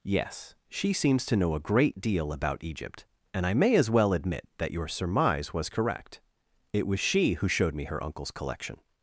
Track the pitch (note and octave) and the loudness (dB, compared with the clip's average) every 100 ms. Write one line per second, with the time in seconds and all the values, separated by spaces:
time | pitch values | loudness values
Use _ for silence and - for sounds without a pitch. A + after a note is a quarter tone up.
0 | G2 F#2+ - - - - _ - G3 F#3+ | 0 -2 -2 -10 -16 -20 _ -4 -2 2
1 | D3 C3 - G#2+ F2 D2+ - G#2+ C#3+ - | 2 2 2 2 2 0 2 4 4 0
2 | A2+ F#2 D2+ D2 D2 C#2 E2 D2+ A#1 - | -2 0 -2 -2 -4 -2 -6 -8 -10 -12
3 | - _ _ F#2+ F2+ A2 G#3+ A3 A2+ A2+ | -20 _ _ -2 0 4 4 4 4 4
4 | G#2 F2 F2 D#2 _ - D#2 E2 D#2 - | 4 2 0 -4 _ -6 -4 -2 -4 -4
5 | F2 G#2 D3+ D2 D2+ E2 D#2 - A2+ - | -2 2 2 0 -2 -4 -4 -2 -2 -4
6 | - - _ _ _ _ _ G#2 G2 G2 | -10 -20 _ _ _ _ _ -2 0 0
7 | - G3 D#3+ E2 F#2+ - F2 D2 C#2+ D2+ | 2 2 2 2 0 0 0 -2 -6 -6
8 | D2+ D2 C#2+ - C2+ - - - _ _ | -6 -8 -10 -8 -8 -8 -10 -14 _ _